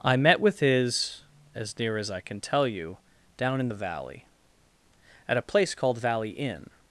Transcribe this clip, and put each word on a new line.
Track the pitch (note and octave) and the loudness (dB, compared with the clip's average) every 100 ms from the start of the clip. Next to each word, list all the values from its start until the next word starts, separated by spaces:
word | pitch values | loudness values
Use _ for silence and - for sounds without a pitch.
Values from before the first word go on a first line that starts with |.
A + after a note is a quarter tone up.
I | - | 4
met | B2+ D3+ F3 | 6 6 6
with | G#3 F#3+ | 4 4
his, | C#3+ B2+ B2 A#2 - - - - _ | 4 4 2 0 -4 -8 -20 -20 _
as | A#2 A2 - | -10 -10 -4
near | A2+ G#2+ | -2 -2
as | G#2 | -4
I | F#2 | -8
can | - G#2 | -8 -12
tell | - C#3+ C3+ | -2 0 0
you, | G2+ E2 F#2+ _ _ _ - | -2 -8 -12 _ _ _ -4
down | B2 C3 | -2 0
in | B2 | -2
the | |
valley, | G#2 F#2+ D#2 C2 - - _ _ _ _ _ _ _ _ - - | -2 -6 -6 -10 -14 -20 _ _ _ _ _ _ _ _ -18 -2
at | A#2+ | -2
a | |
place | - G3+ F#3+ | 2 2 2
called | - C3 A#2 | 0 0 0
Valley | A#2 A2+ A2 | 0 0 -4
Inn. | - C#3 D#2+ - _ _ | -6 -6 -6 -14 _ _